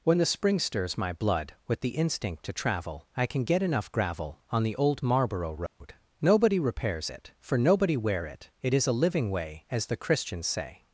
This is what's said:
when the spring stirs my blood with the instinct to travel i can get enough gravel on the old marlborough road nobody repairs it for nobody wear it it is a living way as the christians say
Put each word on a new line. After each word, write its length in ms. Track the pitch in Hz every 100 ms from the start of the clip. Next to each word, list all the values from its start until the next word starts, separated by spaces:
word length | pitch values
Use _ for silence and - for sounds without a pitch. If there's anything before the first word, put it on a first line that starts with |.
when 140 | - 170
the 80 |
spring 320 | 165 - 202 202
stirs 400 | - 107 92 -
my 160 | 92
blood 400 | 85 107 85 76 - -
with 140 | 117
the 80 | 127
instinct 540 | - 165 - 104 82
to 80 | -
travel 520 | - 127 92 85 76 _
i 120 | - 123
can 160 | 139
get 180 | 120 175
enough 300 | 190 131 -
gravel 480 | 113 92 85 76 - _
on 140 | 117
the 120 | 113
old 280 | 107 143 143
marlborough 500 | 123 127 123 92 82
road 400 | 78 85 _ - - _ _
nobody 400 | 147 214 226 190
repairs 520 | 135 - 113 80 -
it 220 | - - _
for 200 | - 123
nobody 400 | 131 190 185 139
wear 280 | 107 92 78
it 240 | - - _
it 100 | 127
is 160 | 135 131
a 60 |
living 360 | 120 170 165 107
way 360 | 92 80 78 _
as 180 | 123 -
the 100 | 113
christians 500 | - 156 - 87 80
say 360 | - 73 - _